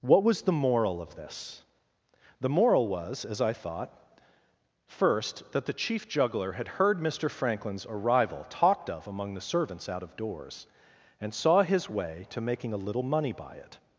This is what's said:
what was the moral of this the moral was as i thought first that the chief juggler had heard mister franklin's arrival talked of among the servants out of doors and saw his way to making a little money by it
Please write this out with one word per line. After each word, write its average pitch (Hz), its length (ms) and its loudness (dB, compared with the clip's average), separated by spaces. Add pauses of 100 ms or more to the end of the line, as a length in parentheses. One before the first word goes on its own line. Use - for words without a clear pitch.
what 160 220 6
was 214 180 4
the 185 100 2
moral 120 480 2
of 82 160 -10
this - 460 -14 (760)
the 127 100 0
moral 160 380 6
was 95 360 -4
as 107 180 -4
i 113 100 2
thought 90 400 -6 (920)
first - 680 0
that 139 140 -2
the - 80 -4
chief - 340 -6
juggler 113 440 0
had 104 280 -8
heard 190 220 2
mister 156 260 -2
franklin's 107 600 -2
arrival 107 600 2
talked - 400 2
of 82 180 -8
among 101 280 -6
the 98 80 -8
servants 147 480 -4
out 90 120 -4
of 87 140 -14
doors 90 500 -10 (540)
and 107 140 -6
saw 180 300 4
his 180 260 0
way 90 400 -4
to - 100 -6
making 117 320 -2
a 101 100 -4
little 104 200 -2
money 139 320 -2
by 76 220 -14
it - 240 -18 (180)